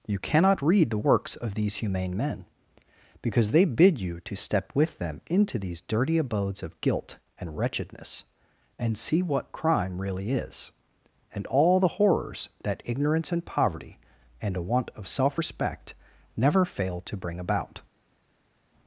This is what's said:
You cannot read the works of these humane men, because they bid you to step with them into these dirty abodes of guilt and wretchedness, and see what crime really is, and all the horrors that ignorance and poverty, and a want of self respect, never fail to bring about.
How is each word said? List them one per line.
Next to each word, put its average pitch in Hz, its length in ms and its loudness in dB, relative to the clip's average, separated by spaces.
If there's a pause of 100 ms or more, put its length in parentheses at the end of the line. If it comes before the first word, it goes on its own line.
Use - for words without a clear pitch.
You 101 120 -2
cannot 185 420 2
read 156 280 4
the 110 80 -2
works 123 380 2
of 104 200 -6
these 107 220 0
humane 92 400 -2
men, 107 280 -4 (760)
because 110 300 2
they 165 140 6
bid 151 360 4
you 87 200 -4
to - 140 -8
step - 380 -2
with 151 240 0
them 80 300 -6
into 196 320 0
these 90 220 -4
dirty 135 360 0
abodes 104 460 -2
of 82 180 -12
guilt - 380 -2 (200)
and 82 180 -8
wretchedness, - 680 -6 (540)
and 113 180 0
see - 240 2
what 156 300 -2
crime 95 500 0
really 98 300 -2
is, - 400 -4 (600)
and 101 140 -4
all 170 320 4
the 180 180 2
horrors 165 520 2 (140)
that 101 220 -4
ignorance 147 460 0
and 170 140 -2
poverty, 95 540 -2 (420)
and 101 160 -2
a 90 40 -2
want 117 340 -2
of 101 120 -10
self 139 320 0
respect, - 580 -4 (420)
never 165 280 4
fail 92 360 -4
to - 160 -8
bring 87 220 -6
about. 98 420 -4 (1040)